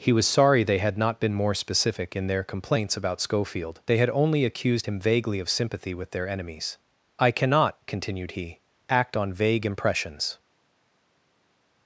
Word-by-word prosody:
He 125 Hz, -, +4 dB
was 110 Hz, -2 st, +4 dB
sorry 140 Hz, -4 st, +6 dB
they 100 Hz, -2 st, +2 dB
had 105 Hz, 0 st, -1 dB
not 115 Hz, +1 st, 0 dB
been 110 Hz, -2 st, 0 dB
more 100 Hz, 0 st, +1 dB
specific 90 Hz, -1 st, 0 dB
in 95 Hz, -1 st, -3 dB
their 95 Hz, 0 st, -1 dB
complaints 100 Hz, +2 st, -2 dB
about 95 Hz, -3 st, -3 dB
Schofield; 90 Hz, -6 st, -3 dB
they 115 Hz, -, +4 dB
had 125 Hz, +1 st, +4 dB
only 145 Hz, 0 st, +3 dB
accused 120 Hz, 0 st, -1 dB
him 100 Hz, -2 st, -5 dB
vaguely 110 Hz, -1 st, +1 dB
of 90 Hz, -2 st, -7 dB
sympathy 110 Hz, -5 st, -2 dB
with 90 Hz, +1 st, -10 dB
their 90 Hz, +1 st, -4 dB
enemies. 85 Hz, -5 st, -6 dB, 0.4 s
"I 125 Hz, -1 st, +6 dB
cannot," 140 Hz, +6 st, +3 dB
continued 95 Hz, -3 st, -6 dB
he," 85 Hz, -4 st, -10 dB, 0.3 s
act 125 Hz, -2 st, +2 dB
on 100 Hz, -2 st, -1 dB
vague 110 Hz, +3 st, +1 dB
impressions. 100 Hz, -2 st, -2 dB
105 Hz, 165 wpm, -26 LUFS, 95-115 Hz, 0.4 s, sorry